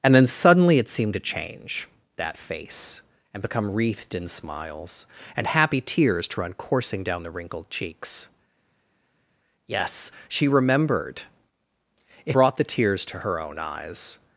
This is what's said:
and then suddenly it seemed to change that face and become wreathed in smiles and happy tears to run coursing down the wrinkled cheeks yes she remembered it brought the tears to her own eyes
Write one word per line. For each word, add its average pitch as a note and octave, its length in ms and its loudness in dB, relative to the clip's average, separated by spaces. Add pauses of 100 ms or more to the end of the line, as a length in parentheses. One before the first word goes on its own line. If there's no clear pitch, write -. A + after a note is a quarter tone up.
and C3+ 120 8
then C3 100 10
suddenly F3 540 6
it A#2 100 -2
seemed G#2+ 240 -2
to G2+ 60 -4
change - 680 -10 (280)
that D#2+ 220 -6
face - 640 -8 (320)
and G2+ 80 -8
become G#2 300 -2
wreathed A2+ 440 -2
in F2 120 -6
smiles D#2 800 -8 (300)
and - 120 -2
happy D#3 340 2
tears G#2 480 2
to - 100 -6
run F2 140 -6
coursing A#2 500 -4
down F2 200 -4
the E2+ 60 -10
wrinkled E2+ 400 -10
cheeks - 600 -8 (1400)
yes - 440 -4 (180)
she - 180 0
remembered C3+ 760 2 (1000)
it C3+ 100 -4
brought C3 260 4
the D3 60 2
tears G2+ 420 0
to F#2 140 -10
her F2+ 200 -4
own D2+ 180 -10
eyes D#2 600 -6 (180)